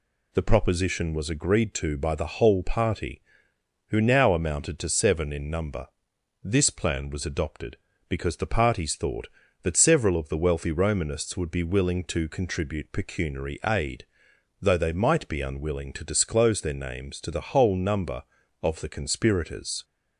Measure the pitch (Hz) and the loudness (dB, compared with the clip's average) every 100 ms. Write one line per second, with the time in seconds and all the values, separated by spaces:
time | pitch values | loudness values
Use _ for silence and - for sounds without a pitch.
0 | _ _ _ - - 110 95 87 92 - | _ _ _ -4 6 6 6 2 -2 -2
1 | 82 78 76 78 85 107 110 - 80 73 | -2 -2 -4 -4 2 2 2 -2 -4 -2
2 | 80 78 78 - 113 95 87 - 113 101 | -2 -2 -4 4 4 6 0 0 0 -2
3 | 67 - _ _ _ _ _ _ _ 107 | -6 -10 _ _ _ _ _ _ _ 2
4 | 113 135 123 85 80 73 - 78 82 - | 4 6 4 4 0 -4 -6 -6 -4 2
5 | 107 82 73 71 73 82 78 65 65 _ | 2 2 -2 -6 -6 -6 -6 -8 -12 _
6 | _ _ _ _ - 127 - - 85 69 | _ _ _ _ -2 2 2 0 -2 -2
7 | 71 71 76 71 78 _ 60 - _ _ | -4 -6 -6 -4 -4 _ -14 -14 _ _
8 | _ 90 87 - - - 117 - - - | _ -2 -2 -2 0 2 2 2 -4 -4
9 | 76 57 - _ _ _ 92 - - 165 | -4 -4 -10 _ _ _ -2 4 6 6
10 | 107 85 80 80 87 82 85 78 98 104 | 4 0 -2 0 2 2 0 0 0 0
11 | 76 69 - - 85 90 85 98 90 90 | -2 -6 -8 -6 -4 -2 0 2 2 -2
12 | 87 87 80 - 90 - 73 76 - - | -2 -4 -4 -4 -6 -4 -4 -6 -6 -6
13 | - - 80 67 69 71 101 107 73 64 | -6 -4 -4 -4 -8 -4 -2 -2 -2 -8
14 | - _ _ _ _ _ 95 90 82 82 | -16 _ _ _ _ _ 2 2 2 2
15 | 120 - - 73 67 69 76 69 69 - | 2 2 -2 -6 -4 -4 -4 -6 -8 -12
16 | 78 73 - 110 117 104 80 69 67 64 | -4 -2 2 4 4 4 -4 -6 -8 -8
17 | 69 - - 78 - 139 117 92 92 101 | -12 -10 -6 -6 0 4 4 4 0 0
18 | 87 62 - _ _ _ 87 78 - - | -2 -6 -10 _ _ _ -4 -2 -8 -8
19 | 69 - 110 95 76 - - - - _ | -6 2 2 2 -2 -8 -8 -10 -12 _
20 | _ | _